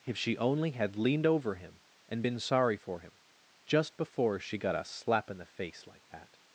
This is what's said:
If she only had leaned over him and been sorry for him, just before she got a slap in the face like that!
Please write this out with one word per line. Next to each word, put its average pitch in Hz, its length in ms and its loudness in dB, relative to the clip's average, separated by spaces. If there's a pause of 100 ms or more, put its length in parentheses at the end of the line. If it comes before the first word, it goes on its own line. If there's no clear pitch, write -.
If 113 120 -4
she - 200 0
only 147 340 2
had 107 260 -2
leaned 143 280 2
over 143 300 2
him 87 260 -16 (260)
and 113 160 -4
been 120 180 -2
sorry 123 380 2
for 90 240 -8
him, 85 140 -16 (520)
just 156 320 2
before 113 420 0
she - 200 -6
got 95 180 0
a 80 80 -4
slap - 460 0
in 95 80 -10
the 87 80 -14
face - 400 -10
like - 220 -20
that! - 300 -18 (160)